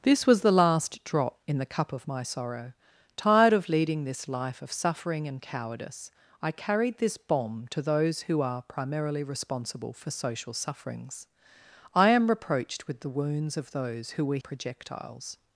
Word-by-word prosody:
This 280 0 +6
was 245 -5 +8
the 210 - +7
last 170 -4 +5
drop 145 -6 -1
in 145 -3 -1
the 135 - -2
cup 155 +1 -3
of 130 -3 -8
my 130 -2 -5
sorrow. 120 0 -7 0.4
Tired 220 +2 +8
of 200 -5 +2
leading 160 -1 +1
this 130 -1 -6
life 130 -1 -5
of - - -12
suffering 165 -3 -2
and 135 -2 -8
cowardice, 115 -3 -9 0.3
I 155 - -1
carried 220 +8 0
this 225 -3 0
bomb 120 -6 -2
to 155 - -4
those 155 +2 +1
who 160 -3 0
are 125 -2 -3
primarily 145 +3 -4
responsible 135 -3 -6
for 155 - -11
social 120 -4 -5
sufferings. - - -7 0.7
"I 190 +4 +8
am 230 -1 +6
reproached 150 - -2
with 145 -6 -8
the 140 - -7
wounds 145 +1 -2
of 145 -6 -7
those 120 -4 -6
who 155 - +1
were 140 -1 -1
projectiles. 130 -2 -10
145 Hz, 170 wpm, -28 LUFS, 125-165 Hz, 0.7 s, was